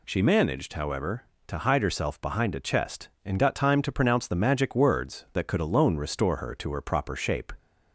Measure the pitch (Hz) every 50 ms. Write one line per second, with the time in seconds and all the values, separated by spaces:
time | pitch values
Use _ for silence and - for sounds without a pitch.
0 | _ - - 98 95 143 202 220 156 82 65 67 71 - - 85 73 73 69 67
1 | 69 82 107 123 _ _ _ _ _ - - 82 - 127 135 143 107 90 - -
2 | 78 73 - _ - 71 71 107 117 104 78 69 - - - - 64 - - -
3 | - - _ _ _ 98 95 92 135 135 - - 143 139 143 143 143 143 - -
4 | 131 123 120 123 - - - 87 101 123 139 120 135 - - 117 143 135 82 62
5 | 64 65 - - - - _ 90 85 - - 85 80 78 95 135 160 120 82 73
6 | 73 - - - 110 92 76 - - 60 58 - - 80 71 71 - - - 76
7 | - - 67 - - - 87 62 - - - - _ _ _ _ _ _